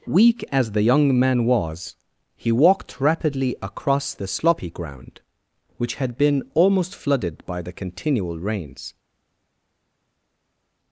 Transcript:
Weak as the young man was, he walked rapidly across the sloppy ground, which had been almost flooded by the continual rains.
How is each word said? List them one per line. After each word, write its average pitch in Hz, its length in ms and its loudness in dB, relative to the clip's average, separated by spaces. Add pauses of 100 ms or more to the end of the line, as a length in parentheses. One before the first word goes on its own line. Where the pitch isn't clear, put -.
Weak 214 440 4
as 123 200 0
the 107 100 0
young 131 360 4
man 123 280 2
was, 90 500 -2 (400)
he - 160 -2
walked 151 480 2
rapidly 135 600 0
across - 540 -4
the 98 140 -8
sloppy 160 420 -2
ground, 69 500 -10 (580)
which 120 180 -4
had 123 220 -4
been 143 260 2 (120)
almost 185 400 2
flooded 117 500 -2
by 90 160 -6
the 87 120 -8
continual 92 680 -4
rains. 87 540 -6 (2000)